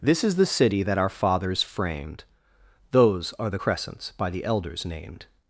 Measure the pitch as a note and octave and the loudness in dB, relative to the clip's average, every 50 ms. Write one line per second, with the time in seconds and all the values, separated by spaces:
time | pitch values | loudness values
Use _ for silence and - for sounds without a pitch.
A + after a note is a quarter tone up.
0 | - C3 E3 - - G#3+ F#3 F3+ F#3+ - - - C3+ A2+ G#2 G2 G2 G#2+ G2 F#2+ | 4 2 2 4 2 0 4 2 2 2 4 2 2 4 4 0 0 0 2 2
1 | F#2+ G2 - - - F#2+ F#2 F#2 F#2 F#2 F#2 - - - - - G2 F2 D#2+ D2 | 0 0 0 0 0 2 2 2 0 -2 -4 -4 -6 -6 -4 -4 -4 -4 -4 -6
2 | C#2+ D2+ D2 - - _ _ _ _ _ _ _ - _ _ _ _ _ - B2+ | -8 -12 -14 -16 -18 _ _ _ _ _ _ _ -20 _ _ _ _ _ 6 6
3 | B2 A2 G2 F2+ F2 - - - A2+ G#2+ F#2 F#2+ - A2+ F#2 - - - E2 - | 6 6 4 0 -6 -8 -8 -6 -4 -4 -4 -2 -2 -2 -2 -2 -6 -12 -14 -14
4 | - - - - G2+ F2+ F2+ F#2 - A2 A2+ G#2 E2+ E2+ D#2+ - - F2+ E2 D#2 | -16 -16 -6 -4 -4 -4 -4 -6 -4 -2 -2 -2 -4 -6 -10 -10 -8 -8 -10 -10
5 | - - - - - _ _ _ _ | -12 -14 -16 -18 -20 _ _ _ _